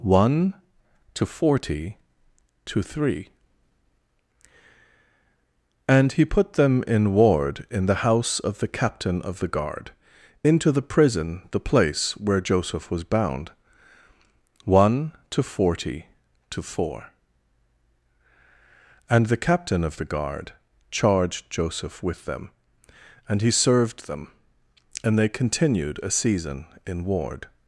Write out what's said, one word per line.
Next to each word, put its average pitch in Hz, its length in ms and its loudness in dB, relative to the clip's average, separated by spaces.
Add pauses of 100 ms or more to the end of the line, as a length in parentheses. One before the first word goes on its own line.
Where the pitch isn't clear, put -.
One 120 540 4 (580)
to - 140 -2
forty 107 720 -2 (640)
to - 160 -2
three 127 480 -6 (2500)
And 135 260 4
he 160 120 4
put - 280 0
them 135 340 4
in 104 260 2
ward 90 560 4
in 95 160 -2
the 95 160 2
house 117 380 0
of - 180 -4
the 110 100 -2
captain - 540 -4
of 90 160 -8
the 92 100 -4
guard, 73 440 -6 (500)
into 160 300 4
the 139 100 0
prison, 92 720 0
the 101 80 -2
place 90 560 0
where 101 240 0
Joseph 90 500 -4
was 85 140 -4
bound. 82 480 -4 (1120)
One 110 480 4 (200)
to 139 120 -2
forty 82 640 -2 (460)
to 98 100 -8
four 76 500 -8 (2000)
And 117 160 4
the 113 180 -2
captain 175 400 0
of 80 140 -4
the - 80 -6
guard 73 480 -6 (380)
charged 95 600 0
Joseph - 500 -6
with 87 220 -6
them, 73 280 -10 (760)
and 107 140 0
he 117 100 2
served 123 560 2
them: 73 240 -12 (720)
and 110 160 2
they 107 80 2
continued 107 760 -2
a 95 80 -8
season 82 580 -4 (200)
in 87 160 -8
ward. 87 460 -6 (180)